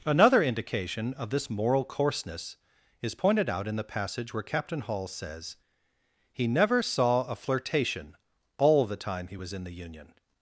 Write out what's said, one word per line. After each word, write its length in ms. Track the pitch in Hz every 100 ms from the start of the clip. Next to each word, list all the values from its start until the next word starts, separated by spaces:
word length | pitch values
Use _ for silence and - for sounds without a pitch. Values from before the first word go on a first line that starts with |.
Another 360 | 156 147 233 247
indication 720 | 147 113 - 113 90 - 113
of 160 | 135 110
this 180 | 139 -
moral 380 | 104 113 135
coarseness 720 | 135 - 143 - 92 82 - - _ _ _ _
is 120 | 117
pointed 360 | - 190 214 143
out 180 | 92 101
in 80 | 107
the 80 |
passage 500 | - 110 101 - 117
where 100 | 113
Captain 360 | - 165 - 156
Hall 280 | 113 104 95
says, 500 | - 85 80 82 - _ _ _ _ _ _ _
he 160 | - 117
never 340 | 131 208 240
saw 440 | - - 120 123 127
a 100 | 113
flirtation 800 | - 131 - 156 123 92 76 - _ _ _ -
all 280 | 143 151 107
the 100 | 104
time 320 | - 90 87
he 100 | 98
was 160 | 92
in 120 | 95
the 100 | 90
Union. 400 | 87 85 78 76 _ _ _